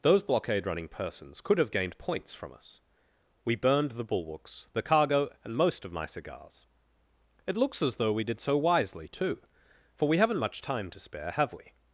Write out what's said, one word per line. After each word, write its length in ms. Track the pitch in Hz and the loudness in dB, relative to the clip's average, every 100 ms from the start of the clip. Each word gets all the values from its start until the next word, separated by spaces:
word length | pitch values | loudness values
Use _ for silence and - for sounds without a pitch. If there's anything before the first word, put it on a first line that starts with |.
Those 220 | 151 196 | 6 4
blockade 420 | 196 120 - 101 | 4 0 2 0
running 220 | 92 85 82 | 0 -4 -6
persons 540 | - 90 - 69 - | -6 -6 -6 -18 -16
could 160 | - 196 | 2 2
have 140 | 123 | 4
gained 260 | 104 92 - | 0 -2 -4
points 360 | - 165 - | -6 -6 -6
from 200 | - 73 | -14 -14
us 280 | 64 - - _ _ _ _ _ _ | -14 -20 -20 _ _ _ _ _ _
We 120 | - 117 | -2 2
burned 360 | 127 143 147 | 4 4 2
the 120 | 117 | -4
bulwarks, 640 | 113 101 80 78 - - - | -2 -2 -2 -10 -14 -20 -6
the 80 | 113 | -6
cargo 480 | - 156 151 143 143 - | 2 4 6 2 0 -6
and 120 | 120 117 | -6 2
most 280 | 175 - | 2 2
of 80 | 95 | -8
my 140 | 85 78 | -6 -6
cigars. 600 | - 76 64 - - _ _ _ _ _ _ _ _ - | -8 -12 -16 -18 -20 _ _ _ _ _ _ _ _ -6
It 120 | 190 | 0
looks 240 | 269 - | 0 2
as 160 | 143 - | -2 2
though 160 | 110 | 0
we 100 | 107 | 2
did 160 | 110 110 | -2 -4
so 180 | - 143 | 0 2
wisely, 500 | 160 175 101 82 80 | 4 2 0 -6 -14
too; 340 | - 185 113 _ _ _ _ _ _ | -4 -2 -2 _ _ _ _ _ _
for 120 | 147 | 2
we 100 | 165 | 4
haven't 200 | 226 202 | 4 2
much 240 | 123 - | -2 -4
time 280 | - 127 92 | -4 -4 -4
to 80 | 95 | -10
spare, 320 | - 76 80 | -12 -8 -6
have 200 | 110 139 | -2 -2
we?" 220 | 82 - _ _ | -2 -18 _ _